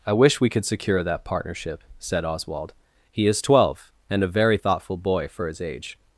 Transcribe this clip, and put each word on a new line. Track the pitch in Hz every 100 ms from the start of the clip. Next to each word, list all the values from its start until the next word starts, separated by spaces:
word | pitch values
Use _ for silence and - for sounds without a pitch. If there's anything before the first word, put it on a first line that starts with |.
'I | -
wish | 107 139 -
we | 120
could | 113
secure | - 107 - 95
that | 87 82
partnership,' | - 90 82 85 82 76 _ -
said | - 90
Oswald. | 82 80 - 76 78 _ _ _ _
He | - 104
is | 107
twelve, | - 139 87 - - _ _
and | 101
a | 95
very | 101 113
thoughtful | 104 98 90 - 92
boy | 95 92 73
for | - 85
his | 87
age. | 85 64 - - _